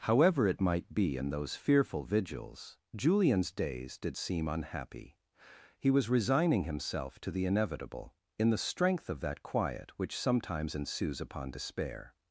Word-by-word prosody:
However 140 - +6
it 95 - 0
might 85 -3 0
be 90 -10 +2
in 65 +2 -3
those 75 -1 -3
fearful 140 -1 +3
vigils, 105 -4 -4 0.2
Julian's 155 - +4
days 65 +1 -5
did - - -5
seem 80 -4 -2
unhappy. 80 +1 -7 0.6
He 135 - +4
was 135 -2 +4
resigning 135 - +4
himself 75 -3 -4
to - - -5
the 95 0 -2
inevitable, 105 +3 -2 0.2
in 110 +1 +5
the 110 - +4
strength 180 - +1
of 75 -7 -6
that - - -5
quiet - - -3
which - - -4
sometimes 80 -11 0
ensues 75 -1 -3
upon 65 0 -7
despair. 65 - -7
95 Hz, 150 wpm, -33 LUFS, -, 0.6 s, However